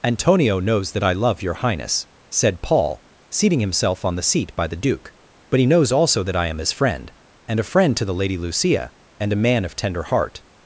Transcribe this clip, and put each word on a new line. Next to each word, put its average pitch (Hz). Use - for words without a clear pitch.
"Antonio 120
knows 98
that 101
I 95
love 104
Your 85
Highness," 92
said 98
Paul, 82
seating 175
himself 98
on 90
the 87
seat 117
by 85
the 82
Duke, 98
"but 131
he 123
knows 151
also 131
that 90
I 87
am 78
his 80
friend, 85
and 110
a 107
friend 175
to 110
the 95
Lady 95
Lucia, 85
and 104
a 104
man 120
of 85
tender 87
heart. 90